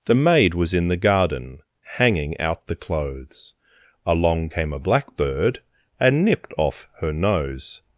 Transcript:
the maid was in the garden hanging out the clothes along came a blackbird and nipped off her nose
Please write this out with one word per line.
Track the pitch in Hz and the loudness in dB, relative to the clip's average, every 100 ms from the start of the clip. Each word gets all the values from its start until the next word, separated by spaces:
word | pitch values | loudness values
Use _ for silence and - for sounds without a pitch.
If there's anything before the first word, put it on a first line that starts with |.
the | - | 2
maid | 123 156 165 95 | 2 4 4 4
was | 85 85 | 2 0
in | 90 85 | 0 0
the | 90 | 2
garden | 104 98 87 67 64 67 _ _ - | 2 4 2 -2 -10 -18 _ _ -18
hanging | - 123 90 73 80 | 0 2 2 -4 -4
out | 82 82 - | -4 -4 -8
the | |
clothes | 85 - 80 71 67 65 - - _ _ _ _ _ | -10 -4 -4 -4 -8 -16 -16 -16 _ _ _ _ _
along | - 85 85 82 80 | -2 2 2 2 -2
came | - 78 | -4 -4
a | 71 | -4
blackbird | 76 127 - - 71 67 104 135 _ _ _ _ | 0 0 -2 -4 -4 0 -2 -4 _ _ _ _
and | 127 143 | 2 2
nipped | 208 170 - - | 2 0 -4 -2
off | 76 - - - | -2 -2 -16 -8
her | 80 | -4
nose | 76 98 92 69 67 - - _ | 0 0 0 -2 -8 -10 -14 _